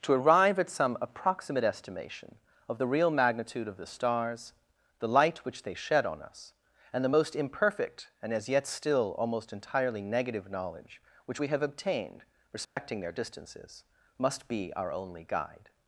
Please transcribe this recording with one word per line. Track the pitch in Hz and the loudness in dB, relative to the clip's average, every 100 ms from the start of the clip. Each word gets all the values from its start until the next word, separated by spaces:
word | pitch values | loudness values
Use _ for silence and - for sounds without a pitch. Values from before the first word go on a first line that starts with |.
To | - | 4
arrive | 131 139 170 196 190 | 4 8 8 6 4
at | 175 | -2
some | - 135 117 | 0 0 0
approximate | 120 - 185 185 - 135 | -6 0 0 0 -2 0
estimation | 113 - - 90 - - - - _ _ - | 2 0 -10 -10 -8 -12 -16 -20 _ _ -10
of | 113 | -2
the | 127 | 2
real | 143 170 | 4 4
magnitude | 147 123 113 110 127 107 | 6 4 2 -4 -4 -6
of | 95 | -8
the | 87 | -12
stars, | - 120 120 117 117 - _ _ _ _ _ | -2 0 2 -2 -6 -14 _ _ _ _ _
the | 113 | 4
light | 123 160 160 | 6 6 2
which | 123 - | -10 -8
they | 104 | -10
shed | 87 - 151 | -10 2 2
on | 110 78 | 2 -6
us, | 73 - - _ _ _ - | -12 -18 -20 _ _ _ -6
and | 123 | -2
the | 131 | 4
most | 151 151 | 4 4
imperfect | 151 139 - 208 - 120 - - _ | -2 -4 2 2 2 -6 -6 -20 _
and | 110 | -2
as | 113 113 | -2 2
yet | 135 - | 0 0
still | - 151 139 104 - | -4 2 2 2 0
almost | 117 113 - | -2 -2 -6
entirely | 104 - 135 127 110 | -14 -4 0 0 -2
negative | 101 117 123 113 95 | -2 -2 -2 -6 -6
knowledge | 95 92 82 58 - _ _ | -6 -6 -8 -16 -20 _ _
which | - 123 | -10 -4
we | 143 | -2
have | 143 | 0
obtained | 147 143 196 147 82 - - _ _ | -2 -2 -4 -2 -4 -12 -20 _ _
respecting | 110 - - - 110 | -12 -8 -10 -6 -6
their | 87 | -6
distances, | 85 - - - - - - _ _ _ - | -6 -8 -10 -16 -18 -18 -20 _ _ _ -2
must | 131 - - | -2 -2 -4
be | 113 90 - | -4 -4 -4
our | 92 | -4
only | 78 95 85 | -4 -8 -12
guide. | 82 92 76 78 - _ | -4 -4 -4 -12 -20 _